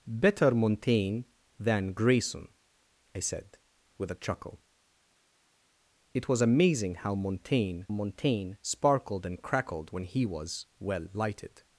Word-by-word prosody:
"Better 140 - +5
Montaigne 110 -1 +2 0.4
than 105 -4 +1
Grayson," 120 +3 +2 0.7
I - - -8
said, - - -4 0.4
with - - -5
a - - -6
chuckle. - - -7 1.5
It 125 +1 -3
was 125 -2 +3
amazing 120 - +5
how 100 +3 -4
Montaigne 95 -1 -1
Montaigne 105 -1 -2
sparkled 130 -10 +1
and 90 0 -8
crackled 80 0 -3
when 90 +1 -6
he 110 +8 -1
was 85 -5 -6
well 95 -4 -4
lighted. 105 0 -5
105 Hz, 115 wpm, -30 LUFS, 95-120 Hz, 1.5 s, Better